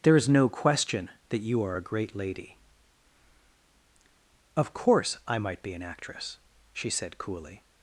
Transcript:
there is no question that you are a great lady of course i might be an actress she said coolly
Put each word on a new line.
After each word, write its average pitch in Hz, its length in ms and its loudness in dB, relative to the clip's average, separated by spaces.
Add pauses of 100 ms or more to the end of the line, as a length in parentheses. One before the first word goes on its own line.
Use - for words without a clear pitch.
there 160 120 8
is 127 120 4
no 139 220 6
question 139 640 0 (180)
that 110 140 -4
you 113 200 0
are 92 140 -4
a 92 80 -4
great 107 320 -6
lady 95 420 -8 (2000)
of - 180 0
course - 440 2 (100)
i 117 120 -2
might 98 220 -6
be 95 120 -8
an 87 100 -10
actress - 540 -12 (340)
she - 180 -8
said - 280 -8
coolly 90 480 -12 (180)